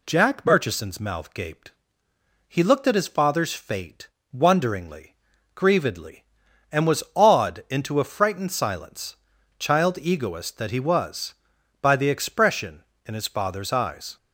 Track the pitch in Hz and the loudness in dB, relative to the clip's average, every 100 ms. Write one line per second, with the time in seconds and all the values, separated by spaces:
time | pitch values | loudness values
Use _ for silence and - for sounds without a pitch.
0 | - 156 240 277 - 202 113 - 101 - | 0 2 2 2 2 2 2 -4 -6 -6
1 | 104 87 - - 82 78 - _ _ _ | -6 -6 -10 -10 -10 -10 -20 _ _ _
2 | _ _ _ _ _ - 175 277 269 202 | _ _ _ _ _ 0 4 4 4 0
3 | - - 147 151 165 - - 104 85 _ | -2 0 2 2 -4 -6 -6 -8 -8 _
4 | - _ _ 127 170 185 123 98 82 76 | -20 _ _ 2 4 4 0 -4 -8 -16
5 | - _ _ _ _ - 190 196 139 87 | -20 _ _ _ _ 0 2 4 0 -6
6 | 80 - _ _ _ _ _ 151 160 151 | -16 -20 _ _ _ _ _ 0 2 0
7 | - - 214 156 98 85 - 135 139 143 | -2 6 6 8 2 -4 -6 -6 -2 -2
8 | 135 - 208 185 131 - 113 90 76 - | -2 0 -2 0 -8 -4 -4 -4 -10 -14
9 | - - _ _ _ _ - 151 175 180 | -14 -16 _ _ _ _ 0 2 2 0
10 | 165 180 113 82 - - 110 127 139 175 | -2 -2 -2 -6 -12 -8 -6 -4 0 -2
11 | 85 - - _ _ _ _ _ 135 139 | -2 -10 -12 _ _ _ _ _ 2 2
12 | 143 135 - - 214 - 92 78 _ _ | 2 -2 -6 2 2 0 -10 -14 _ _
13 | - 110 - 107 95 95 101 131 104 - | -12 -10 -6 -4 -4 -6 -4 -2 -2 -8
14 | - - _ | -16 -18 _